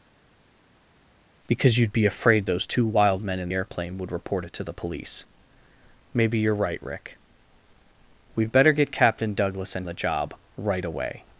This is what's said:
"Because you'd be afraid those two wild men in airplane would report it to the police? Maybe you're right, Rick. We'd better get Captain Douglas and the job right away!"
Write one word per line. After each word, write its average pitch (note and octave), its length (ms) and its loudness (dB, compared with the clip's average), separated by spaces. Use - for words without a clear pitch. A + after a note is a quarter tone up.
"Because A#2 300 4
you'd A#2 160 2
be G#2+ 140 4
afraid G#2+ 380 2
those F#2 220 -2
two A#2 200 2
wild G#2 360 2
men F#2+ 160 -4
in F2+ 140 -4
airplane F#2 460 -4
would F2+ 140 -6
report F2 320 -4
it E2+ 100 -12
to - 80 -6
the E2 100 -6
police? - 520 -6
Maybe A2+ 240 2
you're G#2+ 160 2
right, F#2 280 -2
Rick. - 340 -10
We'd A2+ 160 0
better C#3+ 200 6
get D3 200 0
Captain A2 420 2
Douglas F#2+ 400 -2
and F#2 120 -4
the F2 80 -6
job D#2 400 -2
right G2 280 -2
away!" C2+ 380 -6